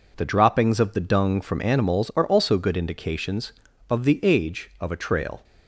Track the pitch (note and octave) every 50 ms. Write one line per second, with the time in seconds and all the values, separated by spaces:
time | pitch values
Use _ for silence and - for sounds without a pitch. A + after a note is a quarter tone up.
0 | _ _ - - - - - G2+ G#2+ A#2 - B2+ A2+ A2+ A2 G#2 A2+ G2+ - G2+
1 | E2+ F#2 G2+ G2 G2 F#2+ F#2+ G2+ - - - - - G#2+ C3 C#3 A2+ F2 F2 G2
2 | A2+ - - D#3+ E3 - F#3+ G#3 - - G#2+ F#2 F#2+ G2+ F2 F#2 E2+ E2 E2 -
3 | - E2 E2 D#2+ - - G2 G#2+ - - - _ _ - _ _ - _ B2 A#2+
4 | B2 C#3+ D3+ - - G3+ E3+ A2+ E2 D#2+ F2+ - - - - - E2+ E2+ E2+ -
5 | - - F#2+ D#2+ - - - - _ _ _ _ _